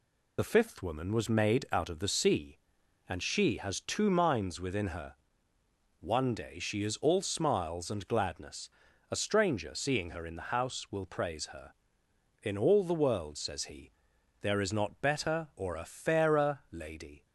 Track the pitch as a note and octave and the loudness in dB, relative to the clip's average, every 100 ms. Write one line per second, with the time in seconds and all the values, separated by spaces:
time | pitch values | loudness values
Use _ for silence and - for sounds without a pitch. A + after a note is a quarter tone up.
0 | _ _ _ - G#2 A3 A3+ - F2+ D2+ | _ _ _ -4 4 4 2 -4 -6 -4
1 | F2+ A2+ G#2+ A2 G#2+ B2 - G2 E2+ D#2+ | 0 0 4 4 6 4 2 0 0 -4
2 | G2 - G3 G#2+ C#2+ - _ _ _ _ | -2 2 2 2 -2 -18 _ _ _ _
3 | - F#2 - - F#3 F2 G2 F#2 - - | -6 -4 -2 2 2 2 -4 -6 -4 0
4 | G#3+ F3 E3+ B2 F#2+ E2+ F2+ G2 G2+ E2 | 2 4 4 2 0 -4 -4 -2 -2 -4
5 | C#2+ - _ _ _ _ _ _ _ _ | -10 -14 _ _ _ _ _ _ _ _
6 | D#2+ A#2 C3 G#2+ C2+ E2+ - G#2 G#2 - | 0 2 2 -2 -6 -8 -4 -2 -2 2
7 | D3+ F#3 - - D#3 A2 D#2+ F2 F2+ G#2 | 2 2 0 0 2 2 0 -4 -6 -6
8 | F#2+ A2+ F#2+ D#2+ - - - _ _ _ | 0 2 2 -4 -14 -14 -16 _ _ _
9 | _ - - G#3+ G#3 A2 C#2 - - B2 | _ -4 2 2 4 0 -4 -6 0 0
10 | E2+ E2+ E2 E2 - B2 B2+ - - G2+ | -2 -8 -8 -10 -4 -2 -2 -6 -6 -8
11 | F#2+ - F#2 D#2 - C#2+ C#2+ _ _ _ | -6 -4 -4 -4 -10 -12 -18 _ _ _
12 | _ _ _ _ G#2+ G2+ C3 G#3 F3 E3+ | _ _ _ _ -4 2 4 4 4 2
13 | C#3+ G#2 D2+ D2 - D#2 - C#2 - _ | 2 2 -4 -8 -8 -8 -8 -10 -18 _
14 | _ _ _ _ G#2 G2+ G2 G#2+ G#2 - | _ _ _ _ 0 0 2 0 -2 0
15 | C#3+ D3+ D#3+ D#3+ D#3+ - F#2 D#2+ - - | -2 0 0 -2 -4 -6 -6 -4 -8 -6
16 | - D#3+ D#3+ D3+ D3 C#3 _ E2 D#2 D#2+ | 0 4 4 4 2 -2 _ -10 -10 -10
17 | D#2 D2 _ | -14 -18 _